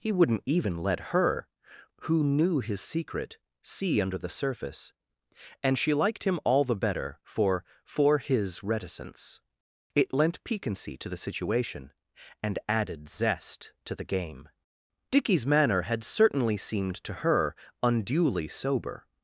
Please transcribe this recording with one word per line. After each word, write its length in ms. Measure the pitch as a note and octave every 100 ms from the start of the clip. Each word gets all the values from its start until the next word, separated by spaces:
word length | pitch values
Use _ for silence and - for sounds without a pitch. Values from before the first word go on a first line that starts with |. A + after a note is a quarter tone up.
He 100 | G#3+
wouldn't 300 | F#3 D3+ A2+ -
even 320 | E3+ A2 E2+
let 320 | F#2+ F2+ -
her, 340 | F3 D#3 C#2+ - _ - - - _
who 220 | - D#3+
knew 360 | C#3+ C#3+ F3 D#3+
his 220 | G#2 G2+
secret, 560 | - E3 - D#2 C2 - _ _
see 400 | - - F#3+ A#2+
under 160 | F#2+ F2+
the 180 | F2
surface 580 | - C#3 B2 C#2 D2 - _ _ _ _ - - -
and 160 | C3+ C3
she 120 | D3+
liked 340 | D3 F#3+ -
him 140 | G3 F3+
all 200 | - C3+
the 120 | B2+
better 420 | G#2+ A2 D#2+ C#2 C#2+
for 400 | - - G2+ F#2 _ _
for 360 | - - C#3+ D3
his 420 | - B2 G2 -
reticence. 800 | G2+ A2 G2 - C2 - - - _ _ _ _ _
It 180 | D3 -
lent 300 | C#3 D#3+ -
piquancy 540 | - G#3+ B2+ F#2+ - C2+
to 120 | -
the 80 | F2
situation 760 | - - F2+ A#2 A#2+ C#2+ C2+ _ _ _ - -
and 160 | G#2+ F#2 -
added 400 | A2 G2 D#2+ D2+
zest 640 | - A2+ F2 - - - _ -
to 80 |
the 100 | G2
game. 460 | F#2 F#2+ E2 C2+ D2+ _ _ _ _ _ _
Dickie's 360 | C#4+ - F3 A#2+
manner 360 | D3 C#3 F#2+
had 220 | F2+ A#2+
certainly 540 | - - - C#3 A#2 G#2+
seemed 380 | - G#2 F#2+ F2+
to 100 | - F#2+
her 320 | E3 B2 D2+ - - _
unduly 680 | A#2+ A#2 G2 D3+ D#3+ F2+ D#2
sober. 580 | - C3+ C3 - G1+ _ _